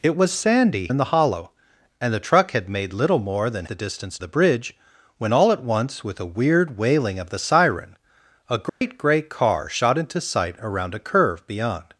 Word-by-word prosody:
It 160 +2 +2
was 190 -1 +3
sandy 220 - +2
in 125 - -2
the 135 -1 0
hollow, 145 - +1 0.5
and 120 -2 -1
the 110 - -1
truck 185 +2 +4
had 90 - -3
made 100 -1 -5
little 100 - +2
more 100 +2 -2
than 100 -7 -7
the - - -10
distance 100 -3 -8
the - - -12
bridge 150 -7 +1 0.4
when 110 +1 -1
all 200 - +6
at 205 - -2
once, 120 +3 -3
with 100 -4 -9
a - - -7
weird 135 - +1
wailing 110 -5 +1
of 90 - -9
the - - -8
siren, - - +2 0.5
a - - -1
great 255 -1 -6
gray 150 -5 +3
car 155 - -1
shot 120 +4 +1
into 165 +2 -4
sight 90 - -2
around 95 -5 -5
a - - -8
curve 85 +2 +1
beyond. 110 -2 -6
120 Hz, 200 wpm, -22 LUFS, 100-165 Hz, 0.5 s, all